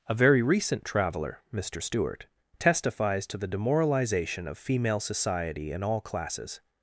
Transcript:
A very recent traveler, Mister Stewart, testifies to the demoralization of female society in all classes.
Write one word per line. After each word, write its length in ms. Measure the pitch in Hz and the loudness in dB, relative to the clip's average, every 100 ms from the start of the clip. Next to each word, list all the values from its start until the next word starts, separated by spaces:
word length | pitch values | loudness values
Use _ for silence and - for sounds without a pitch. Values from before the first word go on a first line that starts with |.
| - | -4
A 60 | |
very 260 | 110 127 135 | 4 6 8
recent 420 | 120 208 - - | 6 2 2 -4
traveler, 600 | - 104 90 82 71 - _ | 0 2 2 0 -4 -6 _
Mister 280 | - - 82 | -6 -4 -6
Stewart, 500 | - 117 71 50 - _ _ _ | -4 0 -2 -4 -16 _ _ _
testifies 720 | 170 170 131 - 107 98 - | 2 2 -2 -2 -2 -2 -4
to 100 | 98 | -6
the 120 | 98 | -4
demoralization 960 | 98 113 151 160 135 120 95 80 - 85 | -2 0 2 2 2 2 0 -2 -6 -8
of 100 | 73 | -8
female 440 | - 127 117 104 | -2 0 2 0
society 720 | - 104 107 90 82 76 76 | -2 -4 -2 -2 -2 -4 -6
in 100 | 85 | -4
all 160 | 101 110 | -2 -2
classes. 640 | - 90 80 - 55 - _ _ | -4 -6 -6 -8 -10 -14 _ _